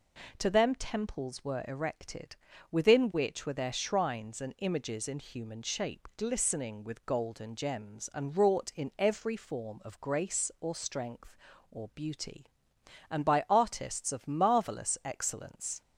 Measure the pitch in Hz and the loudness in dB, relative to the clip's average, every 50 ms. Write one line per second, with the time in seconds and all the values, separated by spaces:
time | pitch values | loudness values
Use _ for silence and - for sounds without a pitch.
0 | _ _ _ - - - - - - 196 185 220 226 247 262 - - - - 214 | _ _ _ -18 -18 -18 -10 0 0 4 6 6 6 4 2 -4 -4 -4 -2 -4
1 | 214 - - - 135 127 123 - _ 143 135 123 - - 135 135 156 160 - _ | -4 -4 -6 -6 -8 -8 -8 -8 _ -6 -6 -4 -6 -6 -6 -4 -4 -6 -6 _
2 | - - - - - _ - _ _ _ - - - _ - 165 160 220 226 254 | -16 -12 -12 -12 -12 _ -18 _ _ _ -20 -20 -14 _ 0 4 8 8 8 8
3 | 254 220 - 160 139 113 - - - 147 139 139 127 127 123 - - - - 196 | 8 2 2 0 0 0 -2 -6 -6 -6 -2 -2 -2 -2 -2 -4 -4 2 2 2
4 | 180 147 123 113 107 110 110 - 135 131 - _ 196 190 175 147 - - 113 110 | 2 2 0 -4 -6 -10 -8 -8 -8 -8 -6 _ -2 -2 -2 -2 -2 -4 -6 -4
5 | - - 135 147 - - - 123 113 110 110 113 113 - - - 202 147 85 - | -4 -6 -6 -8 -8 -10 -10 -10 -8 -8 -10 -10 -6 -6 -4 -2 -4 -6 -6 -10
6 | _ - _ - 214 233 247 - - - - 151 131 113 107 107 107 113 113 - | _ -18 _ -4 -2 -2 0 0 0 0 0 0 -2 -4 -6 -8 -8 -10 -10 -10
7 | _ - 135 120 113 113 110 - 110 113 113 - 143 143 135 107 107 101 104 110 | _ 0 0 0 0 -2 -6 -10 -10 -10 -6 -4 -4 -4 -4 -4 -8 -12 -12 -12
8 | - - - 147 139 139 147 185 208 202 190 180 - - - - 139 135 _ - | -12 -10 -6 -4 -4 -2 4 6 6 6 6 4 -2 -6 -6 -6 -6 -6 _ 2
9 | 190 214 208 - - 226 226 220 - - 156 123 113 110 107 - - 113 - _ | 2 2 2 2 -4 -4 -4 -4 -6 -6 -6 -6 -6 -8 -10 -10 -12 -14 -12 _
10 | - 135 139 151 180 196 - - - - - _ - 165 165 - - - - 143 | -4 0 0 0 0 -2 -2 -2 -2 -2 -4 _ -6 -6 -4 -4 -6 -4 -2 -2
11 | 123 120 117 - - - - _ - - - - _ _ - 113 110 101 _ - | -4 -4 -8 -12 -18 -20 -20 _ -20 -20 -20 -20 _ _ -10 -10 -10 -10 _ -6
12 | 151 156 147 - - - - - - _ _ _ _ _ _ _ _ - - - | -6 -6 -6 -6 -10 -10 -10 -16 -20 _ _ _ _ _ _ _ _ -20 -20 -20
13 | - _ 160 151 143 156 147 147 - - 196 226 233 - - - 135 127 - - | -10 _ -2 2 4 6 6 6 6 6 6 6 6 4 0 -8 -8 -6 -8 -4
14 | - - 139 123 - 139 143 156 185 214 240 233 - - 107 117 110 - - - | -4 -4 -4 -4 -4 -4 2 4 6 6 6 6 4 2 -6 -4 -4 -4 -4 -4
15 | _ 139 - _ - - - - - - - _ - - - - _ _ _ | _ -8 -6 _ -2 -4 -2 -4 -10 -12 -14 _ -8 -8 -8 -8 _ _ _